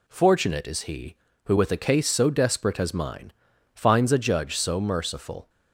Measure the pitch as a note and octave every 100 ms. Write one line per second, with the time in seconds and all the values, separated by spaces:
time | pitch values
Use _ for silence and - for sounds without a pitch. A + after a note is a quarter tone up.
0 | _ - F#3 F#3 G2 D2 - - - C#2
1 | B1 - _ _ - G2+ F#2+ F2+ - C#3+
2 | D3 - C#3 C#3+ B2 - G#2 - F2+ F2+
3 | C#2+ G1+ - _ _ _ _ - A2+ A2+
4 | B2 C3+ A#2 F2 D2 - - F2 G#2 F2
5 | - D2 - G1+ - _ _